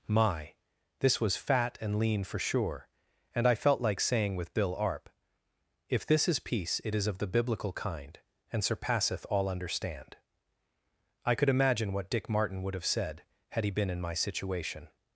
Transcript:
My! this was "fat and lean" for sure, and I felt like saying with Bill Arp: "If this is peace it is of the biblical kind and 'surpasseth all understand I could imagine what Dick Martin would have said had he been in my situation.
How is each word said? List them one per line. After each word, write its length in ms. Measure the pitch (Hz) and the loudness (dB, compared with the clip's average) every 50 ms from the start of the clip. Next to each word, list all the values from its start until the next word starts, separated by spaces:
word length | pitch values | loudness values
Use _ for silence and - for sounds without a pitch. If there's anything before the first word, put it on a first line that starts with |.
| _ | _
My! 480 | - 107 110 110 104 85 80 76 - _ _ _ _ _ _ _ _ _ | 4 4 4 6 4 2 -2 -6 -10 _ _ _ _ _ _ _ _ _
this 240 | _ - 131 - - | _ 2 2 2 2
was 160 | 117 101 - | 2 0 0
"fat 400 | - - - 139 127 120 123 - - | -2 0 0 2 2 2 -2 -4 -4
and 200 | 113 104 104 107 | -4 -2 0 2
lean" 240 | 113 113 107 101 95 | 2 2 2 0 -2
for 160 | - - 95 | -4 -4 -6
sure, 500 | - - - 127 107 85 73 69 - _ _ _ _ _ _ _ _ _ _ | -4 0 0 0 0 0 -2 -6 -10 _ _ _ _ _ _ _ _ _ _
and 120 | 120 117 | 2 4
I 60 | 123 120 | 4 2
felt 280 | - - 147 139 - | 4 4 2 2 4
like 180 | 120 110 101 - | 2 0 0 0
saying 360 | - - 123 113 104 101 95 | 0 0 2 2 2 2 0
with 180 | 90 87 - _ | -2 -2 0 _
Bill 180 | 113 101 90 90 | 0 2 2 0
Arp: 380 | - 107 95 80 73 _ - _ _ _ _ _ _ _ _ _ _ _ _ _ _ _ _ | 0 0 -2 -2 -4 _ -18 _ _ _ _ _ _ _ _ _ _ _ _ _ _ _ _
"If 180 | 127 113 - | -2 -2 2
this 200 | - 156 151 - | 2 2 4 4
is 120 | - 151 - | 2 0 -2
peace 420 | _ - - 104 85 - - - - | _ -2 -2 -2 0 -2 -4 -4 -2
it 120 | 107 104 | -2 -2
is 100 | 107 98 | 0 0
of 140 | 104 95 95 | 0 -2 -2
the 80 | 107 | -4
biblical 440 | 92 87 117 120 123 113 - - 101 | 0 2 0 2 2 -2 -2 -2 -4
kind 460 | - - - 101 85 76 71 73 78 - _ _ _ _ _ _ | -4 -4 -4 -4 -4 -6 -8 -12 -16 -18 _ _ _ _ _ _
and 120 | - 107 - | -4 -2 0
'surpasseth 640 | - 113 - - - 120 110 - - 92 - - - | 0 -2 -2 0 -2 0 0 0 -2 -4 -6 -2 0
all 180 | 107 98 98 | 0 2 2
understand 680 | 95 92 90 90 85 - - - 90 78 67 - - - - _ _ _ _ _ _ _ _ _ _ _ _ _ _ _ _ _ _ _ _ _ | 0 -2 -4 -4 -4 -4 -4 -4 -6 -6 -8 -12 -16 -20 -20 _ _ _ _ _ _ _ _ _ _ _ _ _ _ _ _ _ _ _ _ _
I 120 | 123 120 | 0 2
could 140 | - 143 131 | 4 4 4
imagine 440 | 127 131 135 135 123 107 113 98 98 | 4 4 4 4 2 2 0 0 -2
what 160 | 98 95 - | -2 -2 -2
Dick 200 | - 113 - - | -4 -4 -2 0
Martin 340 | 107 107 107 92 95 95 92 | 0 0 0 0 -2 -4 -4
would 100 | 98 92 | -4 -4
have 120 | 92 - | -4 -4
said 400 | - - 117 98 80 76 76 - _ _ _ _ _ | -2 -2 -2 -2 -4 -6 -10 -16 _ _ _ _ _
had 140 | - 117 104 | -4 -2 -2
he 60 | 104 | 0
been 220 | 95 107 101 95 | 0 0 0 0
in 100 | 90 87 | 0 -2
my 140 | 87 85 87 | -2 -4 -2
situation. 720 | - - 101 92 - 98 95 92 90 82 - - 78 76 - _ _ _ _ _ | -2 -4 -4 -4 -6 -4 -4 -4 -4 -4 -6 -8 -10 -14 -16 _ _ _ _ _